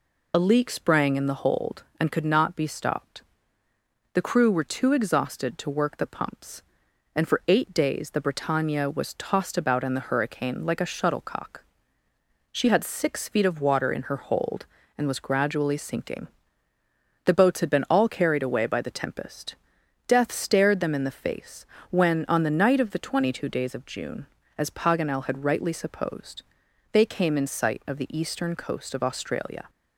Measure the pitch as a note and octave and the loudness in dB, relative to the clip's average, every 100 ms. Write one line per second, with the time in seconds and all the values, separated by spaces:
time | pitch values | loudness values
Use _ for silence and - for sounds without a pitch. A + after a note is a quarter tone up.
0 | _ _ _ F3 F#3 A#3+ A#3+ - - D#3 | _ _ _ 0 4 4 2 -4 2 4
1 | C#3+ C3+ C#3 C#3 C3+ - - - _ _ | 4 0 -2 0 0 0 -4 -10 _ _
2 | D#3+ E3 D#3 D#3 D#3+ - D#3 - B2 - | -2 0 2 2 2 -2 -6 -4 -4 -4
3 | _ - _ _ _ _ _ _ _ _ | _ -20 _ _ _ _ _ _ _ _
4 | _ - - A#3+ A#3 F3 D3 - C4 C#4+ | _ -2 2 4 4 2 -2 0 2 2
5 | G#3 D3 C3+ - B2+ - - C#3+ D3 - | 2 0 0 -6 -8 -6 -6 -2 -4 -2
6 | - - - - - - _ _ _ _ | -8 -6 -10 -10 -18 -18 _ _ _ _
7 | _ - D#3+ - - G3+ - - C#3 - | _ -4 0 0 4 4 4 0 0 -2
8 | D#3+ D3+ C#3+ - - D#3 D#3 D3 C#3+ C#3+ | -4 -2 -2 -4 -2 0 0 0 -2 -2
9 | C#3 - - G3 F#3+ - D3 B2+ C3 C3 | -6 -8 -2 0 0 -2 0 0 0 -4
10 | - B2 A2 - B2+ - D#3+ E3+ F3+ - | -2 -2 -2 -4 -6 -4 -4 -2 -4 0
11 | F3+ C#3+ - - - - _ _ _ _ | -2 -2 -6 -10 -10 -18 _ _ _ _
12 | _ _ _ _ _ - A#3+ G3+ - - | _ _ _ _ _ -2 2 2 0 -4
13 | C#4 - - G#3 F#3+ D#3+ C#3 C3+ C3 - | -4 -4 -2 2 2 2 0 2 0 -4
14 | - C#3+ - - - - - _ _ - | -4 -6 -2 -2 -2 -6 -12 _ _ -4
15 | C#3+ C3 - C3+ D3 D3 C#3+ D3 - - | -4 -4 -2 0 2 0 0 -2 -4 -8
16 | - - - _ _ _ _ _ _ _ | -6 -10 -10 _ _ _ _ _ _ _
17 | _ _ - E3+ F#3 - D#3+ C#3+ - F3+ | _ _ 2 6 4 4 0 0 4 4
18 | A3+ - E3+ D3 C3 B2 A2+ A#2+ A#2+ - | 4 2 2 2 0 0 0 -2 -4 -8
19 | - - - - - - _ _ _ _ | -8 -8 -12 -14 -16 -18 _ _ _ _
20 | - B3 A#3 - - G3 G3+ G3+ E3+ C#3+ | 4 4 4 -4 2 4 6 4 0 0
21 | C3+ - - - - - - - - F3+ | -2 -4 -6 -6 -12 -20 -20 -20 -2 4
22 | F3 E3 - E3 D#3 D3+ G#3+ C4+ A3 - | 4 4 2 2 2 4 4 4 0 -4
23 | - C4+ C4 B3 C#3 B2+ B2+ B2 - - | -4 -2 0 -2 -4 -4 -4 -8 -12 -10
24 | D2 - - _ _ - D3 - E3+ E3 | -10 -10 -14 _ _ -6 -6 0 0 2
25 | D3+ C3+ - C3+ C#3+ D3+ F3 E3 D#3+ - | 0 -2 -4 -2 0 0 -2 -6 -10 -6
26 | - - - - _ _ _ _ _ G#3+ | -6 -6 -16 -18 _ _ _ _ _ 2
27 | A3 - E3+ D3 C#3 - A2+ - - C#3 | 2 2 0 2 -2 -2 -2 -2 -8 -8
28 | - D#3 D#3+ - E3+ E3+ - B2 - C3 | -6 -4 -6 -4 -4 -4 -6 -8 -6 -4
29 | B2+ - - B2+ - - - _ _ | -4 -4 -6 -6 -6 -12 -14 _ _